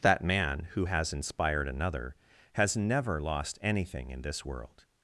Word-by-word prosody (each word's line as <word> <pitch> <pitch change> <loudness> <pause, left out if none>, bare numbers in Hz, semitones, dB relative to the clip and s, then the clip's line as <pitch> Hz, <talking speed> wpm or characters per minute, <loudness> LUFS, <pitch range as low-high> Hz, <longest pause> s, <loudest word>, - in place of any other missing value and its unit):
That - - +7
man 85 -4 +2
who 95 -1 0
has 80 -3 +1
inspired 75 0 0
another 65 -2 -3 0.4
has 105 -1 +4
never 110 - +2
lost 75 0 -3
anything 95 -11 -1
in 65 0 -9
this 75 +1 -4
world. 65 -2 -11
80 Hz, 155 wpm, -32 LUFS, 70-95 Hz, 0.4 s, That